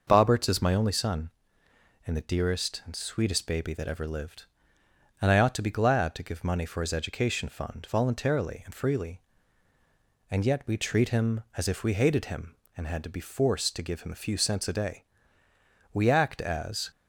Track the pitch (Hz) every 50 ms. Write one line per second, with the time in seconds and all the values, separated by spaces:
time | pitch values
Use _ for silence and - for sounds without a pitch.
0 | _ - 101 104 110 110 120 117 - - 95 - 95 90 92 101 110 107 95 -
1 | - 110 92 78 80 82 _ _ _ _ _ _ _ _ _ _ _ _ _ _
2 | _ - 82 78 - - 90 87 90 90 90 90 - - - - - 85 80 -
3 | - - - - 113 104 - - - - 82 82 82 78 78 - - - 80 -
4 | 78 78 78 76 73 76 - - - _ _ _ _ _ _ _ _ _ _ _
5 | _ _ _ _ - 98 98 101 117 127 - - 104 107 - 107 107 123 135 127
6 | 87 80 - - - - 85 80 - 90 90 87 82 - - 87 82 78 82 80
7 | 80 - - - 120 120 - - - 110 - - - - - 85 85 - - 107
8 | 123 127 120 - - 131 151 143 92 - - - - - - - - 131 143 120
9 | 87 82 87 - _ _ _ _ _ _ _ _ _ _ _ _ _ _ _ _
10 | _ _ _ _ _ _ 101 98 98 120 139 139 - - 110 107 - - - 107
11 | 120 - 120 117 113 113 113 110 - _ - - 87 101 90 - - 113 104 95
12 | 127 156 151 123 - - 82 78 80 82 - _ _ _ _ - 85 78 87 80
13 | 78 85 80 90 - - - - 135 131 101 - - - - - 85 - 85 -
14 | - 82 82 - - - 107 92 - - 104 95 - - 87 107 104 92 - -
15 | _ _ _ _ _ _ _ _ _ _ _ _ _ _ _ _ _ _ _ 104
16 | 104 117 139 160 151 - - - - 87 82 78 - 87 101 - - - _ _
17 | _